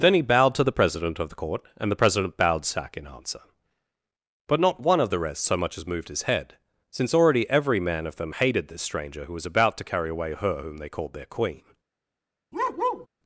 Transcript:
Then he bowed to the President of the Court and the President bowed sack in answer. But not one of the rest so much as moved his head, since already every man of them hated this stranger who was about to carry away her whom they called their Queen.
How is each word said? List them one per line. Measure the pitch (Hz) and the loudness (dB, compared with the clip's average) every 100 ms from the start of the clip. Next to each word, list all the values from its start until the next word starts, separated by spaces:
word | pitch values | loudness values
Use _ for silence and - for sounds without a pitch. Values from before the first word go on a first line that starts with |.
Then | 180 | 6
he | 190 | 4
bowed | 123 123 131 | 4 6 6
to | 131 | 4
the | 131 | 0
President | - 92 82 85 80 | 4 2 2 -4 -4
of | 78 | -8
the | |
Court | - 78 82 _ _ | -6 -6 -6 _ _
and | 104 | -4
the | 101 | 4
President | 113 101 95 - | 4 4 -2 2
bowed | 87 80 | 2 2
sack | 73 - 67 - | -2 -6 -8 -14
in | 71 | -16
answer. | 64 - - _ _ _ _ _ _ _ _ _ _ - | -16 -14 -14 _ _ _ _ _ _ _ _ _ _ -2
But | 151 | 2
not | 180 - | 2 2
one | 139 180 | 2 4
of | 113 | 4
the | 92 | 0
rest | 80 73 | -2 -4
so | - 90 | -2 0
much | 85 - | 0 -4
as | 85 | -6
moved | 85 78 | -6 -6
his | 76 | -6
head, | - 110 69 _ _ _ _ | -2 -2 -4 _ _ _ _
since | - 123 | -4 0
already | 165 165 127 110 | 6 6 4 2
every | 143 139 107 | 2 2 0
man | 87 82 80 | 0 -2 -4
of | - | -6
them | 82 | -8
hated | - 131 101 78 | 0 0 0 -4
this | 82 | -10
stranger | - 82 73 73 | -8 -6 -8 -10
who | 71 | -10
was | 85 | -8
about | 82 85 113 - | -2 2 2 0
to | |
carry | - 92 82 | -6 -4 -2
away | 82 82 | -4 -6
her | 76 101 76 | -2 -4 -4
whom | 78 76 | -8 -10
they | 76 | -10
called | - 76 | -8 -8
their | 71 69 | -10 -12
Queen. | - 107 69 _ _ _ _ _ _ _ _ _ 311 508 320 494 - 494 _ | -4 -4 -4 _ _ _ _ _ _ _ _ _ -4 -4 -2 -4 -4 -12 _